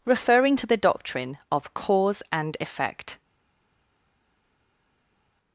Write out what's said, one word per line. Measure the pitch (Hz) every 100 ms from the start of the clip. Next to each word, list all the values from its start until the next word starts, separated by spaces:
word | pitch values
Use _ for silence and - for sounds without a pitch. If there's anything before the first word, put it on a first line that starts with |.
Referring | - 247 - 240 277 277
to | 226
the | 233
doctrine | 185 - - 127 127 143 _
of | 147 -
cause | - - 196 196 202 -
and | 160 156 -
effect. | - - 135 - - - _ _ _ _ _ _ _ _ _ _ _ _ _ _ _ _ _ _ _ _ _ _ _